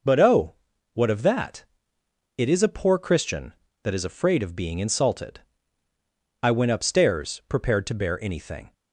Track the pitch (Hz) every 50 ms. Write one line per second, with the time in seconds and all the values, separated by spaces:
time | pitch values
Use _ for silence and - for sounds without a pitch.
0 | _ 135 131 135 185 240 240 135 78 - _ _ _ _ _ _ _ _ _ 110
1 | 120 110 107 104 120 185 247 233 - - - - _ _ _ _ _ _ _ _
2 | _ _ _ _ _ _ _ - 123 120 170 180 214 208 _ - - 190 190 180
3 | - - 185 156 - - - 73 67 69 _ _ _ _ _ _ _ 98 98 95
4 | 85 87 - - - 180 185 143 104 85 87 92 90 82 82 87 101 107 - -
5 | 143 123 107 - - - _ - _ _ _ _ _ _ _ _ _ _ _ _
6 | _ _ _ _ _ _ _ _ - 120 120 117 123 120 117 104 - - - 185
7 | 175 120 92 78 69 - - - _ _ - 131 - - 110 101 98 - 120 101
8 | 101 85 87 - 110 101 87 73 - - 78 69 - - _ _ _ _